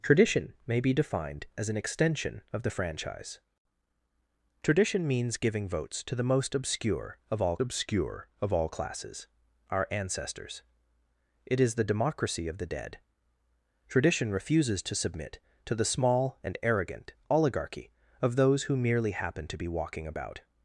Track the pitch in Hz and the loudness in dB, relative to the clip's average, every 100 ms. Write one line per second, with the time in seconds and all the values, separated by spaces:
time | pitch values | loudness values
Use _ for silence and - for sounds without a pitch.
0 | - 147 220 - - - - 120 131 131 | 6 6 6 4 -2 -12 -2 2 4 2
1 | 147 95 76 73 - - 107 107 - - | 0 -2 -4 -8 -10 -6 -2 -2 -4 0
2 | 160 151 76 107 _ 110 117 - 90 78 | 0 2 -4 -8 _ -4 -4 -2 -4 -4
3 | - - - - _ _ _ _ _ _ | -8 -10 -12 -16 _ _ _ _ _ _
4 | _ _ _ _ _ _ - 156 214 196 | _ _ _ _ _ _ 2 4 4 2
5 | 160 123 120 - 113 104 98 87 - - | 2 0 0 0 0 0 -2 -4 -4 -10
6 | - 120 123 131 131 139 131 - 110 78 | -6 -2 2 2 2 -4 -4 -2 0 -2
7 | 52 - _ 107 92 85 123 - - 104 | -4 -16 _ 0 0 0 -2 -4 -2 0
8 | 65 50 - _ 101 87 82 - 73 - | -2 -6 -14 _ 0 0 0 -4 -6 -6
9 | - - - _ _ _ _ 95 - 101 | -12 -14 -16 _ _ _ _ -2 0 -2
10 | 92 - 69 - - - _ _ _ _ | -4 -6 -6 -10 -12 -16 _ _ _ _
11 | _ _ _ _ - 127 127 113 104 104 | _ _ _ _ -2 4 4 4 0 2
12 | 131 - 107 - 82 90 87 71 53 - | 0 0 -2 -2 -6 -6 -6 -6 -8 -14
13 | _ _ _ _ _ _ _ _ _ 135 | _ _ _ _ _ _ _ _ _ 4
14 | 120 - 117 95 - 160 131 95 - 107 | 4 2 0 -2 2 2 4 0 -2 -4
15 | 95 82 71 - _ _ - 113 107 - | -4 -6 -10 -14 _ _ -6 0 0 2
16 | 127 123 131 - - - - 107 85 55 | 4 4 2 -2 -8 -2 0 2 0 -8
17 | - - _ 151 151 92 71 - - _ | -14 -20 _ 4 4 2 -4 -10 -14 _
18 | _ _ 127 123 135 139 - 135 120 117 | _ _ 2 6 6 6 2 2 4 2
19 | 113 95 90 82 76 80 85 82 78 - | 0 -2 -6 -6 -10 -6 -4 -2 -4 -6
20 | 78 76 57 - _ _ | -8 -8 -10 -12 _ _